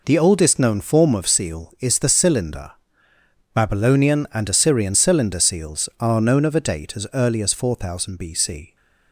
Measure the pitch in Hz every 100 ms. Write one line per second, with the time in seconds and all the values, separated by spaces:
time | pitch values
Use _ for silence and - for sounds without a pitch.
0 | - 156 170 202 165 - 123 101 - 151
1 | 160 107 - - 87 80 82 _ 123 -
2 | 139 - 180 135 82 71 71 _ _ _
3 | _ _ _ _ _ - 110 101 117 139
4 | 143 147 - 113 101 - 160 127 98 98
5 | - 170 107 87 - 87 78 78 - _
6 | 117 113 113 139 151 156 - 80 76 -
7 | 101 135 123 113 101 - 123 117 95 87
8 | - 90 87 82 - 76 - _ _ _
9 | _